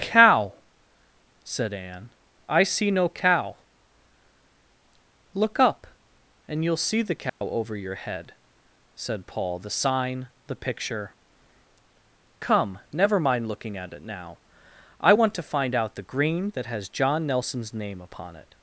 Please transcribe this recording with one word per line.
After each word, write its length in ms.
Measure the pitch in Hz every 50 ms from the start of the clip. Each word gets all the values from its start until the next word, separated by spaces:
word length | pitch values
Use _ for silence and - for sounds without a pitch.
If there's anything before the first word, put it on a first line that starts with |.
'Cow!' 520 | - - - 226 233 220 165 117 104 95 - - _ _ _ _ _ _ _ _ _ _ _ _ _ _ _ _ _
said 300 | - - - 120 104 101
Anne, 360 | 95 92 92 90 90 104 117 _ _ _ _ _ _ _ -
'I 140 | 143 165 190
see 260 | 190 - - 214 202
no 180 | 196 185 180
cow.' 500 | 170 - - - 185 180 151 104 101 92 - _ _ _ _ _ _ _ _ _ _ _ _ _ _ _ _ _ _ _ _ _ _ _ _ _ _ _ _ _ _ _ _ _ _ -
'Look 240 | 190 214 220 - -
up, 260 | 262 220 143 - - - - _ _ _ _ _ _ _ _ _ _
and 160 | - 151 156 160
you'll 140 | 165 165
see 260 | 156 - - - 226 220
the 120 | 208 165
cow 320 | - - 135 - _ 101 -
over 260 | - 113 110 113 107
your 200 | 101 95 92 95
head,' 380 | - - 107 95 90 85 71 - _ _ _ _ _ _ _ _ _ _ _ _
said 320 | - - - 113 101 90
Paul 320 | - - 120 98 90 90 90
'the 100 | 95 104
sign, 580 | - - - 135 131 131 127 127 127 127 127 - _ _ _
the 80 | - 127
picture. 580 | - - 131 120 - - - 120 107 104 98 - _ _ _ _ _ _ _ _ _ _ _ _ _ _ _ _ _ _ _ _ _ _ _ _ _
Come, 400 | - - 226 190 135 98 92 95 - _
never 280 | 147 156 185 208 214 185
mind 280 | 156 135 127 120 117
looking 300 | 110 107 - - 113 101
at 160 | 95 92 87 85
it 80 | 76
now; 380 | 76 110 104 92 87 85 82 _ _ _ _ - - - - - - - - _
I 140 | - 165
want 220 | 208 220 226 208 -
to 80 | - 165
find 320 | - - 143 135 127 120
out 200 | 120 113 110 _
the 80 | - 98
green 480 | - - 135 147 156 165 175 190 208
that 140 | - - 113
has 220 | 107 117 110 95
John 400 | - - - 135 135 147 165 160
Nelson's 460 | 147 135 127 123 - - 123 113 107 -
name 260 | 110 107 101 98 92
upon 380 | 90 - - - 87 87 85
it.' 180 | 78 - _ - _